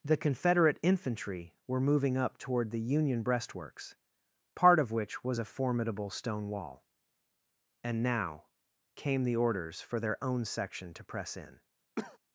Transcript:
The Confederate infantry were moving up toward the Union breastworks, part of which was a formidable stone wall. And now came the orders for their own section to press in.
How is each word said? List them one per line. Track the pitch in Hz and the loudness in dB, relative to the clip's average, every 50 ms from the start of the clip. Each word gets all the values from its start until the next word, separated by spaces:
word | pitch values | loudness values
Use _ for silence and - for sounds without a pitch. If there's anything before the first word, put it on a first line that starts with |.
| - | 2
The | 135 156 | 2 0
Confederate | 143 - 151 131 - - 175 180 175 170 156 139 - | 2 2 0 0 2 2 4 6 6 6 6 4 4
infantry | - 175 190 180 - 135 113 - - 104 95 87 85 85 _ _ _ | 4 2 2 4 0 -4 -4 -2 -4 -6 -6 -6 -8 -12 _ _ _
were | - 127 127 | -4 -2 2
moving | 131 143 147 147 131 135 127 | 4 4 4 4 4 2 2
up | 131 131 - - _ | 2 0 0 -2 _
toward | - 131 127 123 117 107 | -6 -2 -2 0 0 -2
the | 110 113 | -2 -4
Union | 113 120 139 156 156 143 127 117 107 | -2 0 2 2 2 2 0 0 0
breastworks, | 123 127 120 - - - 92 80 69 _ - - - - _ _ _ _ _ _ _ _ _ _ _ _ | 0 0 0 -2 -6 -10 -10 -10 -10 _ -16 -16 -16 -18 _ _ _ _ _ _ _ _ _ _ _ _
part | - 180 180 175 160 | 4 6 6 8 6
of | 139 107 | 4 2
which | 113 113 107 - - - - | 0 -2 -2 -4 -8 -6 -4
was | 127 127 | -2 -2
a | 117 113 | -2 -2
formidable | - - - 135 127 123 120 113 113 101 104 104 98 | -4 -4 -2 0 0 2 0 0 -2 -2 -4 -6 -6
stone | - - - 113 107 107 104 101 | -8 -6 -4 -4 -4 -2 -4 -4
wall. | 104 101 87 71 65 - _ _ _ _ _ _ _ _ _ _ _ _ _ _ _ _ _ _ _ _ - | -4 -6 -6 -8 -12 -16 _ _ _ _ _ _ _ _ _ _ _ _ _ _ _ _ _ _ _ _ -4
And | 120 117 113 | -2 -2 0
now | 117 127 123 113 95 82 76 78 _ _ _ _ _ _ _ _ _ _ _ | 0 2 2 0 0 -2 -6 -10 _ _ _ _ _ _ _ _ _ _ _
came | - - 147 135 135 127 | -6 -2 0 0 2 2
the | 123 120 | 2 2
orders | 113 120 117 107 92 82 82 82 - | 2 2 2 2 0 -4 -6 -10 -12
for | - - - 113 | -8 -4 -4 -2
their | 104 107 107 - 139 | 0 -2 -2 -2 -2
own | 131 127 123 113 | -2 -2 -2 -2
section | - - - 101 95 - - 95 87 82 | -4 -4 -4 -4 -6 -6 -10 -12 -10 -12
to | - 95 | -14 -14
press | - - 104 92 - - | -10 -8 -8 -8 -8 -10
in. | 95 78 69 69 67 _ _ _ _ _ _ _ - - - - _ _ _ | -12 -12 -14 -18 -20 _ _ _ _ _ _ _ -10 -10 -10 -16 _ _ _